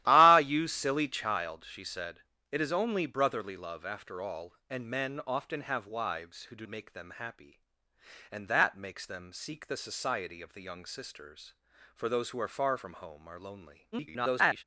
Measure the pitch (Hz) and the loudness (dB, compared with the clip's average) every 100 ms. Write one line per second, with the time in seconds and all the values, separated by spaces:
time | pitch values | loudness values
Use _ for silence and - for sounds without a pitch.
0 | - 143 165 170 139 147 160 - 139 143 | 10 12 12 12 8 0 0 -2 0 0
1 | 143 - 110 98 82 82 - - 95 92 | 0 -2 0 0 -2 -8 -14 -12 -10 -6
2 | 87 82 _ _ _ 147 147 175 233 202 | -8 -10 _ _ _ -2 0 0 0 0
3 | 151 131 139 117 101 92 87 82 90 104 | -2 2 2 2 -6 -8 -8 -6 -6 -8
4 | - 92 98 82 85 _ _ 131 117 131 | -8 -6 -4 -6 -10 _ _ -10 -4 -4
5 | 135 139 131 131 - 151 139 131 101 113 | -4 -6 -4 -4 -4 -8 -4 -4 -4 -4
6 | 107 82 85 - - 113 107 110 - 90 | -2 -4 -8 -18 -16 -14 -10 -10 -12 -16
7 | 87 - 117 - 71 69 _ _ _ _ | -14 -10 -12 -12 -20 -20 _ _ _ _
8 | - - - 107 98 127 - 98 98 - | -20 -20 -12 -12 0 2 2 0 -12 -10
9 | - 92 90 - - 151 - 131 113 - | -10 -10 -12 -12 -12 -12 -8 -8 -6 -6
10 | 135 117 87 85 85 101 92 90 87 - | -2 -2 -4 -10 -14 -14 -12 -12 -12 -12
11 | - - 73 80 - _ _ - - - | -12 -14 -18 -18 -20 _ _ -20 -20 -6
12 | 117 120 117 123 104 - 139 127 95 - | -2 0 -2 -4 -4 0 0 0 -6 -12
13 | 87 76 80 87 98 101 80 76 _ 226 | -14 -14 -16 -14 -12 -14 -16 -20 _ -10
14 | 151 107 123 123 240 - | -8 -2 0 4 2 2